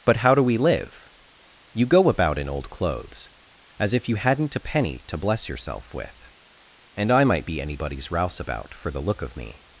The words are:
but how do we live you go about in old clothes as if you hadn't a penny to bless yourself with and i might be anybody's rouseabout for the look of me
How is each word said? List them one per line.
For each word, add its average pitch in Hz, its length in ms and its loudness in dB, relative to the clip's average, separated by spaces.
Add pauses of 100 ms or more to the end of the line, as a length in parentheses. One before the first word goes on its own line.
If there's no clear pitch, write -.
but 113 140 6
how 127 180 6
do 139 80 4
we 120 140 2
live 127 540 0 (600)
you 117 120 2
go 175 240 6
about 78 300 2
in 69 100 -4
old 69 200 -6
clothes - 600 -6 (500)
as 107 160 0
if 123 120 -2
you 117 80 0
hadn't 135 400 0
a - 40 -4
penny 85 480 -4
to 82 100 -6
bless 104 320 -2
yourself 60 420 -10
with - 380 -12 (680)
and 104 160 0
i 131 120 6
might 101 220 2
be 78 160 -6
anybody's 71 480 -4
rouseabout 80 680 -4
for - 160 -8
the 69 100 -6
look 92 200 -2
of 67 140 -10
me 57 280 -14 (160)